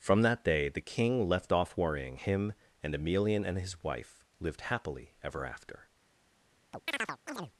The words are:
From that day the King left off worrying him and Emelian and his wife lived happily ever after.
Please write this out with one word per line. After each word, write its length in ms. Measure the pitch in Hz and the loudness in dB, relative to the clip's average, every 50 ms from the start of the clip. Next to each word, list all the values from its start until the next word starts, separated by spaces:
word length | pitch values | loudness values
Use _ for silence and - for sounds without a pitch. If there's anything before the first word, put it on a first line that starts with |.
From 220 | - - 98 107 113 | 4 6 6 6 6
that 200 | 117 123 - _ | 4 4 2 _
day 240 | 87 80 76 73 | 2 2 4 2
the 140 | 71 71 - | 0 -4 -6
King 480 | - - - - 117 120 127 123 104 85 | -8 -6 -2 0 2 2 2 2 2 2
left 240 | 90 90 - - | 2 2 2 2
off 240 | 95 87 90 - - | 2 2 2 0 0
worrying 400 | - 87 80 76 71 65 64 65 | 0 0 0 0 -2 -4 -8 -10
him 380 | - - 104 98 98 101 104 107 _ _ _ _ _ | -6 -2 0 2 2 0 -2 -4 _ _ _ _ _
and 120 | - 76 73 | -4 -4 -2
Emelian 520 | 73 76 82 90 98 104 107 107 104 98 | 0 0 2 2 2 2 2 2 2 0
and 120 | 92 90 95 | 0 -2 -2
his 260 | 90 92 92 - - | -4 -6 -8 -6 -4
wife 400 | 78 69 58 55 - - - _ _ _ _ | -4 -4 -4 -8 -14 -20 -20 _ _ _ _
lived 220 | 82 82 - - | -4 -4 -4 -4
happily 500 | - - 123 113 - - 69 64 62 - _ _ | -4 -4 -4 -2 -2 -6 -8 -8 -12 -18 _ _
ever 220 | - 73 71 71 67 | -10 -8 -6 -6 -6
after. 460 | 64 55 - - - - - - _ _ _ _ _ _ _ _ _ _ _ _ _ _ _ _ _ - 190 _ - 302 277 - - 147 - _ 320 294 220 180 113 _ | -6 -8 -12 -14 -18 -18 -18 -20 _ _ _ _ _ _ _ _ _ _ _ _ _ _ _ _ _ -14 -10 _ -6 -4 -4 -4 -4 -6 -10 _ -10 -8 -8 -8 -10 _